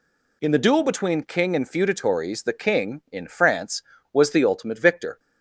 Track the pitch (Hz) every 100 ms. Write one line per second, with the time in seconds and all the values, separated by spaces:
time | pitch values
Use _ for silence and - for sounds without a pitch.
0 | _ _ _ _ 151 147 180 302 277 -
1 | 190 160 - 175 180 165 127 165 196 185
2 | 110 87 82 107 - - - 185 98 143
3 | _ 95 85 - 170 95 107 - _ _
4 | _ 139 147 160 117 92 113 110 170 170
5 | 82 - _ _